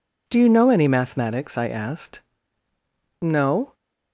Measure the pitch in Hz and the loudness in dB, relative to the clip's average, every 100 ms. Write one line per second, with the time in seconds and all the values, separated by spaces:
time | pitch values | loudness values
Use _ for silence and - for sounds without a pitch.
0 | _ _ _ 233 240 226 247 208 147 131 | _ _ _ 2 4 4 4 4 2 0
1 | 127 - 117 120 - - 117 117 107 165 | -2 -4 -4 -6 -8 -8 -6 -6 -8 -10
2 | - - _ _ _ _ _ _ _ _ | -14 -20 _ _ _ _ _ _ _ _
3 | _ _ 170 151 139 170 277 _ _ _ | _ _ -4 0 0 -2 -6 _ _ _
4 | _ | _